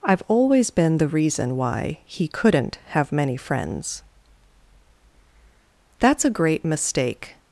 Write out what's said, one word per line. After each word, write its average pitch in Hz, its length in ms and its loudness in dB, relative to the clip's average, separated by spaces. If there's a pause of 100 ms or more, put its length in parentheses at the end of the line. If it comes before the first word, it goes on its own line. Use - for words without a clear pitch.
'I've 190 240 2
always 254 440 4
been 160 260 2
the 156 100 2
reason 151 500 0
why 127 480 -4
he - 220 -6
couldn't - 540 0 (100)
have 147 220 -2
many 135 260 -2
friends.' - 680 -6 (2000)
'That's 269 240 2
a 285 60 4
great 160 340 0
mistake. - 720 -4 (140)